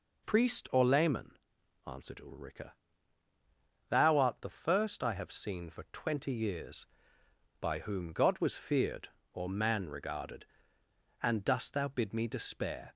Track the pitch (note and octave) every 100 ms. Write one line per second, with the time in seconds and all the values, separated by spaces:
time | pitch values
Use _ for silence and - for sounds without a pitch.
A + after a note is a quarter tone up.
0 | _ _ - A3 A#3+ - - C3 B2+ C#3
1 | E3 G#2+ - - _ _ _ _ - C2+
2 | - - C#2+ C#2 C#2 - - _ _ _
3 | _ _ _ _ _ _ _ _ _ B2
4 | D#3 D3+ B2+ - - - - F#3+ G#3+ -
5 | B2+ F#2+ F2+ - - F#2 E2+ - - -
6 | - D3 - A#2+ A2 F2 C2 - - _
7 | _ _ _ _ _ _ E2+ D#2 F#2 G2
8 | E2+ D#2 D3+ F#3 D#3+ - - C#3+ F#2+ A1+
9 | - _ _ F2+ F#2 G2 A2 A2 E2+ D2
10 | D#2 D2+ C#2+ A#1+ - _ _ _ _ _
11 | _ _ A#2+ A2 G#2 B2 - C#3+ C#3 C3
12 | G#2+ A2+ A#2 A#2+ - - F#2+ C2+ B1+